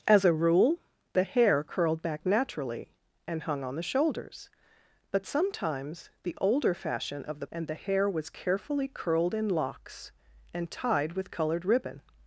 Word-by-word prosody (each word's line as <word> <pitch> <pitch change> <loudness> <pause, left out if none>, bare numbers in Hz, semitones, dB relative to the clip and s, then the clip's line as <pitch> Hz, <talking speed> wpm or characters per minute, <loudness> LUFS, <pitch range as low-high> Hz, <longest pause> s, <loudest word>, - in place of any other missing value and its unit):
As 205 -2 +8
a 175 - +8
rule, 170 - +5 0.3
the 185 - +5
hair 210 - +4
curled 160 0 0
back 155 -2 -4
naturally, 185 - -1 0.4
and 165 -2 -4
hung 145 -3 -2
on 130 +1 -5
the 165 - -4
shoulders, 280 - -1 0.6
but 195 -1 0
sometimes 165 - -2
the 175 - -4
older 225 +2 +3
fashion 145 -4 -4
of 150 -1 -7
the - - -5
and 165 -1 -5
the 155 - -3
hair 195 +3 +1
was 160 -4 -3
carefully 270 - -2
curled 170 -6 0
in 220 0 0
locks 155 -8 -3 0.4
and 170 -1 -4
tied 165 -8 0
with 190 +2 -5
coloured 165 +2 -1
ribbon. 230 +7 +1
175 Hz, 160 wpm, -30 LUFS, 160-210 Hz, 0.6 s, As